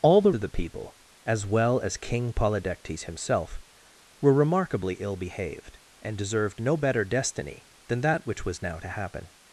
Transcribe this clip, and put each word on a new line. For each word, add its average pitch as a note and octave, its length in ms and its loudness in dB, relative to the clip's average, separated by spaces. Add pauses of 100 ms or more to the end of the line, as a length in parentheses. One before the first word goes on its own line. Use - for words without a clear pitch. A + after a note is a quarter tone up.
All E3+ 160 10
the G3+ 140 6
of A2+ 60 0
the G2 180 -4
people, - 400 -6 (280)
as A2 200 0
well A2+ 360 4
as - 160 -4
King A#2+ 340 -4
Polydectes F#2+ 720 -2
himself, F2 560 -4 (640)
were C#3+ 100 8
remarkably C#3+ 640 2
ill G2+ 220 -4
behaved, F2+ 640 -8 (220)
and G#2+ 160 -8
deserved G#2 440 -2
no C#3+ 160 0
better B2+ 260 0
destiny - 640 -4 (200)
than A#2+ 120 -2
that D#3+ 260 0
which - 200 -6
was F2+ 160 -4
now E2 180 -6
to F2 100 -10
happen. F#2 420 -8 (240)